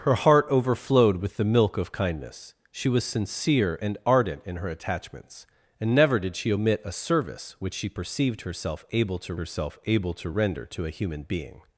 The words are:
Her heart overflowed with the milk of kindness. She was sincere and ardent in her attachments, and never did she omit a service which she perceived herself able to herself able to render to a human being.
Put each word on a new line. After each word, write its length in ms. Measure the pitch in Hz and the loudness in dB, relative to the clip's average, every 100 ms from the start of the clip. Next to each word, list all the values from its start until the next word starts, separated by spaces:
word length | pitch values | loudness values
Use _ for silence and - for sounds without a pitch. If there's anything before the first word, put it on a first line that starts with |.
Her 140 | 147 | 2
heart 320 | 120 160 147 - | 4 6 6 6
overflowed 680 | 135 123 117 - 135 113 92 | 2 2 -2 4 6 6 4
with 200 | 101 - | -4 -2
the 60 | |
milk 340 | 107 117 104 - | 2 4 4 2
of 140 | 87 | -6
kindness. 640 | - 95 80 65 - - _ _ | -2 -2 -2 -8 -16 -20 _ _
She 180 | - 135 | -4 0
was 140 | 123 | 0
sincere 760 | - 117 101 - - 139 95 78 | 0 -4 -4 -2 2 4 2 0
and 180 | 104 101 - | -4 -2 4
ardent 360 | 131 101 71 | 4 4 -4
in 120 | - 87 | -8 -6
her 120 | 92 | -6
attachments, 760 | 82 - 87 - 69 - - - _ _ _ | -6 -6 -6 -6 -18 -18 -20 -20 _ _ _
and 120 | 110 | 0
never 280 | 127 151 117 | 4 4 2
did 160 | 92 87 | -2 -4
she 160 | 117 | -2
omit 280 | 101 110 104 | 2 2 0
a 80 | 87 | -4
service 640 | - - 165 90 58 - - | -12 0 0 0 -12 -16 -8
which 160 | 92 | -8
she 140 | - 101 | -6 -8
perceived 540 | - 87 - 135 110 | -8 -8 -2 -2 -2
herself 420 | 92 82 85 78 - | -8 -6 -6 -8 -4
able 260 | 113 107 90 | -2 0 -2
to 160 | - | -6
herself 440 | 87 80 - 76 - - | -8 -6 -6 -6 -6 0
able 280 | 110 90 | 0 0
to 160 | 85 90 | -6 -6
render 360 | 85 107 87 58 | -2 -2 -2 -10
to 200 | - 80 | -8 -8
a 60 | |
human 320 | - 95 76 | -4 -6 -6
being. 400 | 71 87 69 - _ | -6 -6 -6 -18 _